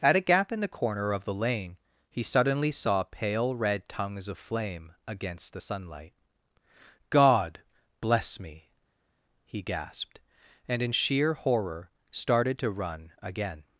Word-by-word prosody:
At - - +8
a 190 - +6
gap 185 +3 +5
in 225 -2 -3
the 205 - +1
corner 105 - -2
of 100 0 -4
the 100 - -3
lane 100 -4 -2 0.3
he 120 - -4
suddenly 135 +5 +3
saw 100 -9 +2
pale 115 +6 -2
red 105 -5 -1
tongues 100 -1 -6
of 100 -3 -7
flame 90 -5 -6
against 95 -5 -6
the - - -8
sunlight. 85 -6 -8 1.0
"God 125 - +6 0.4
bless 115 -1 +2
me!" 80 -3 -15 0.8
he - - -8
gasped, - - -6 0.5
and 120 -1 -1
in 120 -1 0
sheer 145 +6 +3
horror 95 - -1 0.2
started 120 +2 +2
to 120 -4 -1
run 85 -5 -7
again. 90 -5 -6
105 Hz, 145 wpm, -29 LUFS, 90-125 Hz, 1.0 s, At